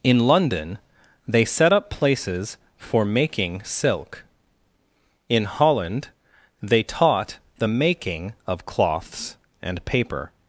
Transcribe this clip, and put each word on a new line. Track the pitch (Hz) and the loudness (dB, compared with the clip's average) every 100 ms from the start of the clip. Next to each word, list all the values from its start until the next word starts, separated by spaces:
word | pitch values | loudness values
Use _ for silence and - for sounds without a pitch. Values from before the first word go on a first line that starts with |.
In | 131 123 | 4 4
London, | 120 165 165 87 78 101 _ _ _ _ - | 4 4 2 -2 -6 -12 _ _ _ _ 0
they | 113 | 2
set | 113 - 165 | 2 2 4
up | 202 - | 4 0
places | - 143 131 - 90 104 - _ | -2 0 0 -2 -6 -6 -14 _
for | _ - 117 | _ 0 0
making | 104 113 151 - 90 92 | 2 0 0 -2 -4 -6
silk; | - - 139 87 69 - - _ _ _ _ _ _ _ _ _ _ | -10 -2 -2 -2 -6 -18 -20 _ _ _ _ _ _ _ _ _ _
in | 117 | 0
Holland, | 104 - 151 131 85 113 - _ _ _ _ _ | 0 2 2 4 -2 -6 -8 _ _ _ _ _
they | 101 113 | 0 2
taught | - - 165 101 107 - _ _ | 2 2 2 2 -4 -12 _ _
the | |
making | 113 117 160 175 98 82 92 - | -2 2 0 -2 -6 -6 -10 -10
of | - 90 | -6 -6
cloths | - - 90 80 - - - - _ _ | -4 0 2 0 -6 -14 -14 -16 _ _
and | 90 90 | -8 -8
paper. | - 127 - 69 76 _ | -2 -2 -2 -6 -10 _